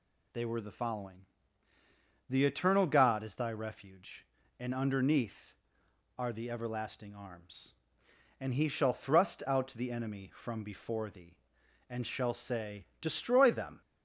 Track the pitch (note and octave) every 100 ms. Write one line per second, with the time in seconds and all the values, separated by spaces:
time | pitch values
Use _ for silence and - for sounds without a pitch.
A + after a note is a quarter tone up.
0 | _ _ _ A#2+ A#2 A#2 G#2 - A#2+ G#2+
1 | G2 F#2 F#2 _ _ _ _ _ _ _
2 | _ _ - C3 C#3 C#3 F#3 G3 F3 C#3+
3 | B2+ G#2+ G#2+ - A#2 A2 A2 - G2 F#2+
4 | - - _ _ _ _ B2 B2+ C3+ C3+
5 | C3 D#3 G#2+ - - _ _ _ _ _
6 | _ - B2 A2 A#2 A#2 A2+ A2 G#2+ -
7 | G#2 G2+ G2 F2+ F2+ - - _ _ _
8 | _ _ _ _ C3+ B2+ D3+ - C3+ B2
9 | - D#3 G3 - - C3+ C3 A2 B2 A#2+
10 | A2+ G2+ F#2+ - - A2+ G#2 G2 - A2
11 | G#2+ F#2 F2 _ _ _ _ _ _ B2
12 | A#2 - B2 A#2 - A#2 G#2+ G2+ - _
13 | D#3 - - B3 C4 A#2+ D2+ - _ _